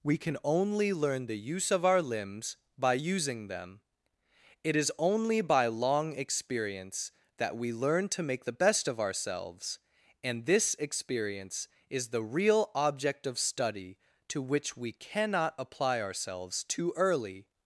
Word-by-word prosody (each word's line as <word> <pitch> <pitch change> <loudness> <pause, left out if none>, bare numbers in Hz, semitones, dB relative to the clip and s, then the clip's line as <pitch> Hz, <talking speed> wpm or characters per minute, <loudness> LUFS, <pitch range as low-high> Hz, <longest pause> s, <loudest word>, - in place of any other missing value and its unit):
We 150 +1 +3
can 160 -3 -3
only 200 +6 +2
learn 140 -7 0
the 110 -2 -5
use 170 - -1
of 185 -2 +4
our 185 0 +7
limbs 110 -5 -5 0.2
by 130 -1 +4
using 140 - -1
them. 90 +2 -10 0.8
It 155 -1 +1
is 150 -1 +4
only 220 +7 +3
by 130 - +5
long 140 +7 +1
experience 105 -8 -3 0.3
that - - -2
we 120 0 -3
learn 155 +11 +2
to 180 -2 0
make 130 -3 -3
the 120 - -3
best 205 - +4
of 120 - -2
ourselves, 95 -3 -3 0.4
and 120 -2 -3
this 215 - +5
experience 105 - -3 0.2
is 125 -3 -3
the 110 - -2
real 205 - +4
object 140 0 0
of 125 -3 -3
study 95 -3 -1 0.3
to 145 - -3
which 145 +2 -1
we 120 -2 -6
cannot 195 - 0
apply 130 -2 -1
ourselves 90 -1 -4
too 175 - -1
early. 110 - +1
135 Hz, 150 wpm, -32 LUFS, 110-170 Hz, 0.8 s, our